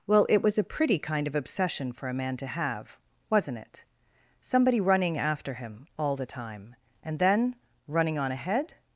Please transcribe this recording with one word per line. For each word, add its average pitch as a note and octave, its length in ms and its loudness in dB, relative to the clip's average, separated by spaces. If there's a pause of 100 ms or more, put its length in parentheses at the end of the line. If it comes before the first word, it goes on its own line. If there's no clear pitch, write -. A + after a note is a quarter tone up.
Well, G#3 220 6
it G3+ 120 6
was G#3 160 2
a F3 60 2
pretty B3 360 0
kind D3 280 -2
of C#3 80 -6
obsession D3 560 -2
for B2+ 180 -8
a B2+ 40 -4
man C3 240 -2
to C3 100 -6
have, B2 500 -6 (320)
wasn't D#3 300 0
it? - 260 -20 (540)
Somebody B3 420 4
running F3+ 360 2
after C#3+ 380 -2
him A2+ 320 -12 (100)
all C#3+ 180 0
the C3+ 100 -4
time, A2+ 500 -12 (280)
and D#3 160 -6
then... G#3+ 360 2 (320)
running D#3+ 300 0
on C3+ 140 -2
ahead? F3+ 440 -4 (200)